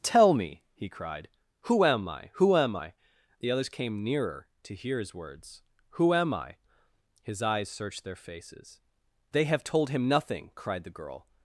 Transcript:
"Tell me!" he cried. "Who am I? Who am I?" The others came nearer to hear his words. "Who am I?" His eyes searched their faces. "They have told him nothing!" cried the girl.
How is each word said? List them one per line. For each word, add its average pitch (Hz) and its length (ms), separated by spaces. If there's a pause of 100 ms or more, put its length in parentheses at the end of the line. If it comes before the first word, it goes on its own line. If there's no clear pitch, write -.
"Tell 214 320
me!" 87 300 (100)
he 101 160
cried. 80 380 (360)
"Who 220 220
am 113 220
I? 73 280
Who 190 220
am 123 200
I?" 80 180 (480)
The 120 100
others 131 200
came 110 340
nearer 110 440 (160)
to 107 100
hear 123 260
his 98 140
words. 78 480 (300)
"Who 170 220
am 170 200
I?" 69 240 (640)
His 104 200
eyes 107 280
searched - 340
their 92 120
faces. - 680 (500)
"They 151 140
have 151 180
told 156 240
him 131 180
nothing!" 120 480
cried 92 300
the 95 60
girl. 71 380 (160)